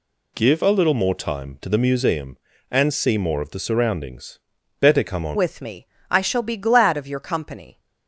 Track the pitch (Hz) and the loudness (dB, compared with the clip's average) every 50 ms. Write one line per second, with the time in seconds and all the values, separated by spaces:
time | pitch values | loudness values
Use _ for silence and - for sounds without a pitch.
0 | _ _ _ _ _ _ _ - - 127 151 160 - 196 214 202 175 160 143 117 | _ _ _ _ _ _ _ 2 4 4 4 4 2 2 2 4 2 2 2 2
1 | 95 92 92 - - - 73 71 67 69 69 - - 92 101 110 123 127 127 123 | 2 0 0 -2 -2 -4 -4 -4 -6 -10 -12 -10 -4 -2 0 2 2 2 2 2
2 | 123 117 87 76 69 67 65 _ _ _ _ _ _ _ 127 131 143 151 143 - | 2 0 0 0 -4 -10 -14 _ _ _ _ _ _ _ 0 2 2 2 0 0
3 | - 131 110 104 95 82 78 71 76 - - 95 - - 113 117 120 113 98 82 | 0 0 0 2 0 0 0 -2 -4 -6 -8 -10 -4 -2 0 0 0 0 0 -4
4 | 71 65 62 64 - - - _ _ _ _ _ _ _ _ _ - 143 - 143 | -6 -10 -12 -14 -18 -20 -20 _ _ _ _ _ _ _ _ _ 4 4 6 4
5 | 107 - 92 87 82 76 76 - 185 160 - - 139 117 98 87 - _ _ _ | 0 -2 -4 -4 -4 -2 0 0 -2 -2 -4 -10 -12 -12 -12 -12 -16 _ _ _
6 | _ _ - 190 190 - - 240 220 208 233 202 190 226 240 247 220 185 151 151 | _ _ -2 -2 -2 0 -4 -2 -2 -4 -8 -4 0 4 4 6 4 4 2 -2
7 | 135 139 139 139 - - 170 165 151 - 143 98 80 64 - _ _ _ _ _ | -4 -6 -8 -8 -6 -4 -4 -4 -4 -8 -12 -14 -14 -18 -20 _ _ _ _ _
8 | _ | _